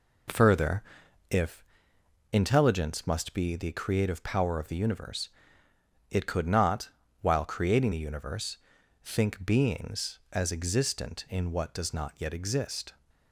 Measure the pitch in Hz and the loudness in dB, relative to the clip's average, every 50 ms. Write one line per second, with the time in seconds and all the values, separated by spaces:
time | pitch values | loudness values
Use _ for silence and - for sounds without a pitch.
0 | _ _ _ _ _ - - - 117 107 98 - 78 76 87 101 - - - - | _ _ _ _ _ -8 4 6 6 6 8 6 2 0 -2 -4 -6 -12 -20 -20
1 | - _ _ _ _ _ - 92 85 80 - - - _ _ _ _ _ _ _ | -20 _ _ _ _ _ 2 2 2 0 -4 -16 -20 _ _ _ _ _ _ _
2 | _ _ _ _ _ _ - 107 95 - 127 147 151 131 101 90 80 78 - - | _ _ _ _ _ _ 2 2 4 6 4 6 6 6 4 2 -2 -2 -4 -6
3 | - - 82 82 - - _ 95 87 87 85 85 - 82 - - - - 95 95 | -2 -2 -2 -2 -2 -6 _ -2 -2 -2 -4 -4 -6 -6 -6 -6 -2 0 0 2
4 | 98 90 90 - _ - - 98 90 87 85 80 78 - 82 85 101 113 101 - | 2 0 -2 -6 _ -4 0 0 0 0 0 -4 -4 -6 -4 -2 0 -2 -2 -4
5 | - - - - - - _ _ _ _ _ _ _ _ _ _ _ _ _ _ | -8 -10 -8 -8 -10 -10 _ _ _ _ _ _ _ _ _ _ _ _ _ _
6 | _ _ - 101 - - - 92 82 82 95 113 101 87 95 107 - - _ _ | _ _ -2 -2 0 0 -2 -2 0 4 4 4 4 4 2 -2 -8 -16 _ _
7 | _ _ _ _ - 90 82 76 78 - - - 87 87 107 131 131 110 82 80 | _ _ _ _ 2 2 2 2 0 -4 -4 -2 0 2 2 4 2 0 -2 -2
8 | 78 73 73 73 - - 87 107 - - - _ _ _ _ _ _ _ _ _ | -6 -8 -8 -8 -8 -8 -8 -6 -8 -10 -12 _ _ _ _ _ _ _ _ _
9 | _ - - - 110 104 - - 92 - 107 127 143 120 85 - - - - - | _ -4 0 2 2 2 0 -4 0 2 4 4 4 2 0 -2 -6 -8 -8 -8
10 | - - - - _ _ - 101 90 85 87 82 87 87 92 123 135 - - - | -8 -8 -10 -14 _ _ -2 -2 0 0 -2 -4 -2 0 0 0 0 0 -4 -6
11 | 64 73 85 - - - 92 95 90 87 85 85 82 - _ - 85 - - 82 | -8 -10 -10 -12 -12 -6 -4 -2 -2 -2 -2 -4 -4 -4 _ -8 -6 -6 -4 -6
12 | 76 67 - - 80 78 87 82 92 98 120 139 120 - - - - - - _ | -6 -8 -8 -8 -8 -6 -6 -6 -6 -2 -2 -2 -4 -4 -8 -10 -12 -12 -18 _
13 | _ _ _ _ _ _ | _ _ _ _ _ _